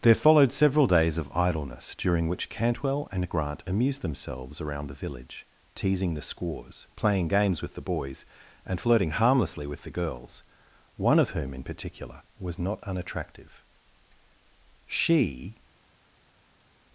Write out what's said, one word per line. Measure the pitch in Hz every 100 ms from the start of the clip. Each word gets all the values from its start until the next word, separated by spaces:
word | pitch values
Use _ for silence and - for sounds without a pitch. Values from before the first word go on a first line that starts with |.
There | 117
followed | 110 151 156 135
several | - 147 147 120
days | 87 82 80
of | 73
idleness, | 87 90 80 71 60 -
during | - 92 85 82
which | 87 -
Cantwell | - 117 117 135 143 -
and | 92 90
Grant | 82 73 73 -
amused | 95 131 131
themselves | 85 69 - 64 65 73
around | 76 73 71
the |
village, | 69 87 65 62 - - _ _
teasing | - 98 95 92
the | 78
squaws, | - - 87 71 60 - -
playing | - 107 98 82
games | 98 101 85
with | 87
the | -
boys, | 73 85 69 67 - - - -
and | - 90
flirting | 117 117 82
harmlessly | 80 113 135 90 78 73
with | 71
the | -
girls, | 80 85 62 62 - _ _ _ _ _
one | - 98 160
of | 143
whom, | 87 67
in | 65
particular, | 65 80 78 - 64 60 _ _
was | 92 85
not | 90 104
unattractive. | - 92 90 85 76 - - - _ _ _ _ _ _ _ _ _ _ _ _
She | - - - 165 92 64 80 113 _ _ _ _ _ _ _ _ _ _ _ _ _